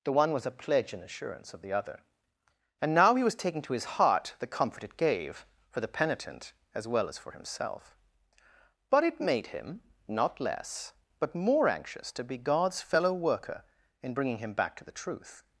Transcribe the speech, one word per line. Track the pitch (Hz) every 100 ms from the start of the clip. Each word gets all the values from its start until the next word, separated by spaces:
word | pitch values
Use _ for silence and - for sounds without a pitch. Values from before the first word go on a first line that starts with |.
The | -
one | 139 156
was | 143 123
a |
pledge | - - 139 107
and | 98
assurance | 90 - 123 87 -
of | 87
the | 95
other. | 101 98 - _ _ _ _ _ _ _ _
And | 147
now | 160 196
he | 254
was | 240
taking | - 180 160
to | -
his | 123 - -
heart | 170 95 - -
the | 120
comfort | - 127 -
it | 107 -
gave, | 160 101 73 - - _ _
for | -
the | 110
penitent | - 156 135 - 64 - _ _
as | - 110
well | 117 90
as | -
for | -
himself. | - - - - - - _ _ _ _ _ _ - _ _ _
But | 277
it | 330 330
made | 190 120 -
him, | - - 196 _ _ -
not | 107 135 -
less, | - - - - - _ _ _
but | 151
more | 170 196 294 208
anxious | 82 - - -
to | -
be | 123 127
God's | 123 151 185 185
fellow | - 165 180
worker | 185 165 110 - - - _ _ _
in | 127
bringing | 123 135 113
him | 113
back | 104 85 -
to |
the | - -
truth. | - 143 - - _ _